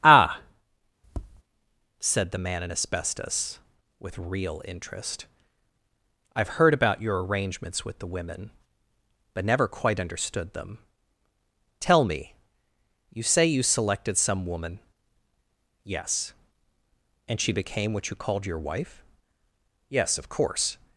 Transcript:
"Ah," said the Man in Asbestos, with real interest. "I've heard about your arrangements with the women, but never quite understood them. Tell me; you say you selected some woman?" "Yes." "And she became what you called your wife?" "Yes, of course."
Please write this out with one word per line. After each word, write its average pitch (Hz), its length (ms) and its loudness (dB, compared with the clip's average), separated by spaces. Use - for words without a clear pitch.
"Ah," 143 380 8
said 95 300 0
the 95 80 -6
Man 90 240 -2
in 90 100 -6
Asbestos, - 880 -4
with 92 160 -10
real 90 480 -6
interest. - 600 -10
"I've 110 240 0
heard 160 140 8
about 120 280 2
your 101 220 0
arrangements 95 640 -4
with - 140 -10
the 95 80 -8
women, 87 440 -8
but 95 120 -4
never 120 240 2
quite 107 300 0
understood 90 540 -6
them. - 300 -10
Tell 165 240 6
me; 76 300 -2
you 113 100 -10
say 165 240 4
you 143 160 2
selected 101 560 0
some 95 300 0
woman?" 85 320 -6
"Yes." - 500 -6
"And 110 120 -2
she - 120 0
became 104 420 -2
what 101 160 -4
you 107 60 -6
called 98 320 -4
your 82 120 -4
wife?" 80 440 -8
"Yes, 131 280 0
of - 120 -12
course." - 480 -2